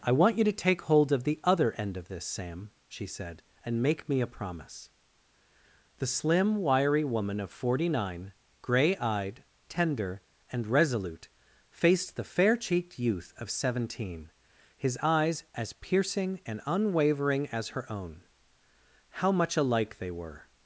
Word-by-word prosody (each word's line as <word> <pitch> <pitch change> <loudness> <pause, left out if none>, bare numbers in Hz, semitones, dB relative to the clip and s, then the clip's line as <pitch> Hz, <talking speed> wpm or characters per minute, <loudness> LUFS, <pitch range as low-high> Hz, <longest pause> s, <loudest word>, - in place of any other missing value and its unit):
"I 120 - +1
want 175 - +6
you 225 - +5
to 210 - +4
take 185 -3 +1
hold 150 -2 +5
of 130 -3 +2
the 150 +1 0
other 175 -10 +4
end 100 -4 -5
of 90 -2 -9
this, 95 -3 -8
Sam," 90 +2 -7 0.2
she - - -9
said, 85 -1 -10 0.2
"and 120 0 -1
make 155 +3 0
me 135 -2 +2
a 125 - +1
promise." 90 -9 -11 1.1
The 130 - -2
slim, 165 +11 +3
wiry 145 -4 +3
woman 105 -7 -2
of 100 -3 -6
forty 130 +7 0
nine, 100 - -3 0.3
gray 140 +10 +4
eyed, 110 - -3 0.3
tender, 110 - -2 0.3
and 120 -2 -3
resolute, 115 - +1 0.4
faced 180 +2 +3
the - - -5
fair 210 +6 +4
cheeked 175 -6 -2
youth 110 -8 -2
of 115 -2 -7
seventeen, 110 -11 -3 0.4
his 130 -2 -2
eyes 160 +1 +2
as 115 -2 -6
piercing 190 0 -1
and 110 -1 -6
unwavering 150 -6 +2
as 115 -3 -4
her 130 -1 -7
own. 90 -5 -9 0.9
How 190 +1 +1
much 170 -3 +2
alike 115 -8 +1
they 90 - -6
were! 85 -4 -11
130 Hz, 155 wpm, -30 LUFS, 105-165 Hz, 1.1 s, want